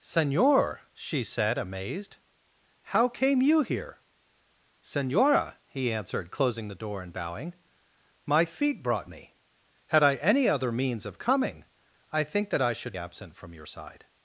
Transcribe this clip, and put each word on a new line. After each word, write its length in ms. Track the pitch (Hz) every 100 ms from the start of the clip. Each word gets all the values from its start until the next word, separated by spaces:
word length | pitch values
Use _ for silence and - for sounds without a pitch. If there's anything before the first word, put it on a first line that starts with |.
"Señor!" 760 | - 170 147 139 269 269 82 - -
she 300 | - - 147
said, 340 | 113 - 107 127
amazed, 600 | 92 95 98 165 202 - _ _ _ _ _ _
"how 260 | - 208 247
came 340 | - 269 269
you 200 | 262 320
here?" 400 | 254 117 73 - _ _ _ _ _ _ _ _
"Señora," 760 | - 143 131 147 277 277 78 - _
he 240 | 135 127
answered, 400 | 110 101 117 90
closing 360 | - 127 113 107
the 80 |
door 260 | 95 110 101
and 120 | 92
bowing, 400 | 87 85 87 160 - _ _ _ _ _ _
"my 200 | - 147
feet 360 | 170 - 294 220
brought 280 | 123 110 85
me. 280 | 80 - _ _ _ _ _ _
Had 160 | 156
I 120 | 143
any 320 | 135 165 262 247
other 240 | 139 123
means 340 | 117 131 117
of 120 | 104 -
coming 480 | - 269 156 80 - _ _ _ _
I 120 | 156
think 260 | 151 202 202
that 120 | 147
I 120 | 123
should 240 | 113 - 92
absent 400 | 87 - 87 78
from 180 | 87
your 120 | 82 76
side." 400 | - 78 - - _